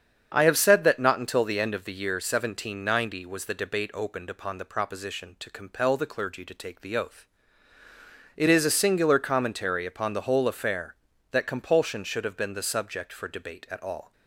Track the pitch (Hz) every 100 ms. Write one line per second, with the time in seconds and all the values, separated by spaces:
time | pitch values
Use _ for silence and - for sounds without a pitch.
0 | _ _ _ - 160 147 - 202 160 131
1 | 131 113 120 127 107 104 110 101 95 95
2 | 98 92 - 120 117 101 113 101 101 113
3 | 117 92 90 95 - 101 95 104 104 -
4 | 107 92 90 95 98 95 92 - 101 95
5 | 98 - 90 - - - 98 - 127 135
6 | 151 - 98 90 90 92 92 87 92 117
7 | 92 - _ _ _ _ _ - - -
8 | - - - - 160 165 151 - 202 185
9 | 160 139 - 131 123 104 95 90 90 -
10 | 107 101 110 131 127 - 113 95 80 -
11 | _ _ _ 131 - 127 - 165 147 113
12 | 92 117 104 92 101 101 - 113 104 92
13 | 87 - 90 92 85 82 - 92 95 82
14 | - _